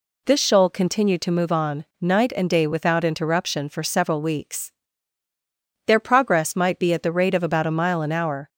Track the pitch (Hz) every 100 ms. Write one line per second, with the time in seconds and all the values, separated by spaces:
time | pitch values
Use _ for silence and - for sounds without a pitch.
0 | _ _ - 285 - 202 185 - 180 -
1 | 208 175 - 175 170 165 156 147 - _
2 | 175 190 247 - 180 170 156 160 175 165
3 | 165 156 156 170 - 151 143 - 156 190
4 | 180 151 156 151 - - - _ _ _
5 | _ _ _ _ _ _ _ _ - 220
6 | - 247 262 170 156 185 180 180 175 165
7 | 170 170 185 185 170 160 160 160 175 175
8 | 151 165 165 139 147